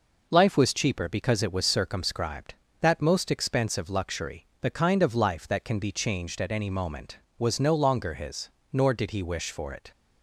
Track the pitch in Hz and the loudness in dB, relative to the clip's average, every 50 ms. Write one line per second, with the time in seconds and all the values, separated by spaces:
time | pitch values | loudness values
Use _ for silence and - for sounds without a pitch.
0 | _ _ _ _ _ _ 165 170 190 202 - - 131 - - - - 139 - - | _ _ _ _ _ _ 6 6 6 8 6 4 4 4 2 0 0 0 0 0
1 | 87 85 - 107 - - 117 104 117 92 92 92 - - - - 95 - - 95 | -4 -4 -4 -2 2 2 2 2 0 -2 -2 -2 0 0 0 0 0 -2 -4 -4
2 | 85 - - - 87 78 73 67 - - - _ _ _ _ _ - 160 165 - | -4 -4 -4 -4 -6 -6 -6 -10 -14 -18 -20 _ _ _ _ _ 2 2 2 4
3 | 147 156 185 185 - - 147 - - - - 127 117 104 - - 85 90 95 95 | 2 2 2 2 0 -4 -4 -4 -2 -2 0 0 0 0 -2 -6 -6 -2 -2 -2
4 | 92 - - - 82 69 71 - _ _ _ _ - 131 _ - 165 175 196 196 | -2 -2 -6 -6 -6 -6 -8 -12 _ _ _ _ -4 -4 _ 2 2 2 4 4
5 | 180 135 107 120 110 98 85 76 - - 104 95 _ - 113 101 110 104 - - | 2 2 4 2 2 2 0 -4 -4 -4 -4 -4 _ -2 -4 -2 -2 -4 -4 -4
6 | - 123 101 90 87 82 - - 98 90 110 107 104 98 95 95 92 82 73 69 | -2 -2 -2 -4 -6 -8 -6 -6 -4 -4 -2 -4 -4 -2 -2 -2 -4 -4 -6 -8
7 | 80 - - - _ _ _ _ 117 117 - - 135 151 165 151 143 135 131 113 | -12 -16 -20 -20 _ _ _ _ 0 0 2 2 2 2 2 4 4 2 2 0
8 | - 87 73 73 73 67 - - - - _ _ _ _ - 135 135 135 123 - | -2 -6 -6 -6 -10 -10 -10 -12 -12 -14 _ _ _ _ 0 2 2 2 2 0
9 | 110 95 - 101 90 82 87 80 - - - - 78 69 65 - _ - _ _ | -2 -2 -2 -4 -4 -2 -4 -4 -4 -8 -8 -8 -8 -8 -10 -12 _ -20 _ _
10 | _ _ _ _ | _ _ _ _